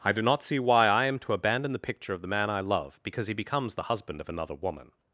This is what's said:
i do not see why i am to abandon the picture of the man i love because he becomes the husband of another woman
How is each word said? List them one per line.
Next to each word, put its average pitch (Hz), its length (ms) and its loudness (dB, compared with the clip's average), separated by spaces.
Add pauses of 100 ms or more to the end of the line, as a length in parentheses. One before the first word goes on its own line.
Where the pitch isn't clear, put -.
i 101 80 4
do 110 120 0
not 131 180 4
see - 160 -2
why 120 300 6
i 110 180 6
am 135 140 -2
to - 140 -2
abandon 120 400 0
the 117 120 -6
picture - 280 -6
of 87 80 -6
the 90 60 -8
man 104 220 0
i 101 120 0
love 95 420 -2
because 98 240 -6
he 107 80 -4
becomes 123 400 -4
the - 180 -4
husband 80 300 -6
of - 80 -10
another 82 240 -6
woman 71 380 -8 (220)